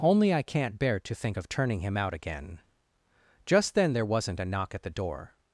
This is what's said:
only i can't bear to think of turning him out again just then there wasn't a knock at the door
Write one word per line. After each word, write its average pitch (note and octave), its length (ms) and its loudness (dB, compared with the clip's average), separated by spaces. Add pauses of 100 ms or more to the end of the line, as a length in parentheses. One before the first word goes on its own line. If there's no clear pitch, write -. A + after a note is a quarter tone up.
only G3 320 6
i D3+ 80 2
can't B2+ 380 -2
bear A#2+ 200 2
to - 160 -6
think G#2+ 220 -4
of F#2 140 -6
turning A#2+ 320 -2
him G2+ 160 -2
out F#2+ 160 -2
again D#2+ 460 -10 (840)
just G3+ 280 2
then F3 200 4
there A2+ 120 0
wasn't G#2 340 -2
a F#2 60 -4
knock F#2+ 280 -4
at - 80 -10
the - 80 -8
door D#2 460 -8 (180)